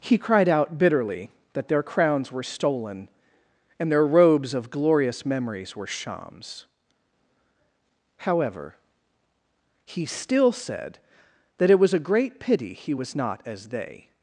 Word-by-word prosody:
He 240 - +3
cried 205 -3 +3
out 155 -1 +1
bitterly 150 - +1 0.2
that - - -6
their 150 -2 +1
crowns 145 -5 0
were 130 0 -7
stolen 110 -9 -4 0.7
and 165 -2 -2
their 150 0 +5
robes 150 -4 +5
of 120 -1 -6
glorious 145 -4 +1
memories 115 -9 -5
were - - -10
shams. - - -10 1.5
However, 120 - -3 1.1
he 165 -3 -7
still 260 - +2
said 245 +1 -10 0.6
that 180 0 +4
it 195 -1 +8
was 195 -1 +4
a 185 - +3
great 230 - -1
pity 235 -5 -1
he 150 - -6
was 130 -1 -7
not 140 -4 -4
as 110 -2 -12
they. 125 - -10
150 Hz, 135 wpm, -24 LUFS, 125-180 Hz, 1.5 s, it